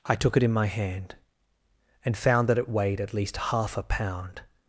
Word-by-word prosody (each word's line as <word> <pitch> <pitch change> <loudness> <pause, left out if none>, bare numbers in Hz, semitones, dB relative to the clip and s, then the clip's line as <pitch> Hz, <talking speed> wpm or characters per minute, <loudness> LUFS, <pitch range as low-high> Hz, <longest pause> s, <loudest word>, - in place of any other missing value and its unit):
I - - +3
took - - +1
it 135 - +6
in 120 - +4
my 110 -1 +2
hand, 95 -3 -5 0.9
and 115 -4 -1
found 120 +2 +4
that 120 - +5
it 120 0 -1
weighed 100 -3 0
at 100 +3 -5
least 100 -1 -3
half 110 -3 -1
a - - -3
pound. 90 -3 -5
105 Hz, 205 wpm, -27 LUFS, 100-115 Hz, 0.9 s, it